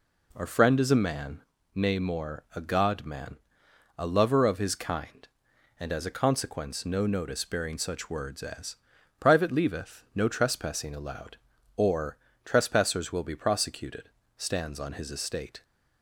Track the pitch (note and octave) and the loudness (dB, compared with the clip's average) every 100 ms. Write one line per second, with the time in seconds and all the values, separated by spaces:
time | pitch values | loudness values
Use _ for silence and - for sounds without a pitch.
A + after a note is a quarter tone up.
0 | _ _ _ - F2+ - A#2+ C3+ C3 C3+ | _ _ _ -8 -4 6 6 8 6 4
1 | F2+ D2 C#2+ D#2+ _ _ _ F#2+ G2 F#2+ | 4 -2 -8 -12 _ _ _ 0 0 2
2 | F#2 E2+ D2+ D2+ _ - D#2+ F#2 G2+ G2+ | 0 -2 -4 -8 _ -12 -2 2 2 0
3 | D#2 C#2+ C2+ D2+ _ _ _ _ _ - | -6 -8 -10 -14 _ _ _ _ _ -8
4 | F2 F#2+ A2 C3+ A#2+ F2+ G2 - - D#2+ | 0 4 4 6 4 2 -2 -2 -4 -6
5 | - - - _ _ _ _ _ E2+ D#2+ | -6 -18 -20 _ _ _ _ _ -4 -4
6 | F2+ - C3 C3 - - C#2+ - F2+ F#2 | -4 0 0 2 -4 -8 -8 -6 -2 0
7 | G#2 G2 D#2+ - - E2+ D#2+ E2 - E2+ | 0 0 -2 -6 -6 -4 -4 -6 -6 -6
8 | - D#2+ C#2 C#2 D2+ - - - _ _ | -6 -6 -6 -10 -10 -10 -14 -16 _ _
9 | _ _ C#3 D#3 F3 C3 E3 D#2+ - - | _ _ 6 6 6 0 0 -2 -10 -18
10 | _ G2+ A2 - B2+ - D2+ - D2+ D2 | _ 0 0 2 0 0 -4 -6 -8 -8
11 | C#2+ C2 - - _ _ _ - G#2 E2 | -10 -10 -14 -20 _ _ _ 2 2 2
12 | D2+ - _ _ - B2 - A2 F#2+ F#2 | -2 -8 _ _ 2 2 4 2 2 -2
13 | E2+ F2 D#2 D2+ A2+ G#2 - - C#2 - | -4 -6 -6 -4 -2 0 -2 -6 -12 -12
14 | - _ _ _ - F#2 D#2+ C#2+ C#2+ C#2+ | -16 _ _ _ -4 -4 -4 -8 -8 -8
15 | D2 C#2+ - E2 C#2 - _ _ _ _ | -8 -8 -6 -6 -8 -16 _ _ _ _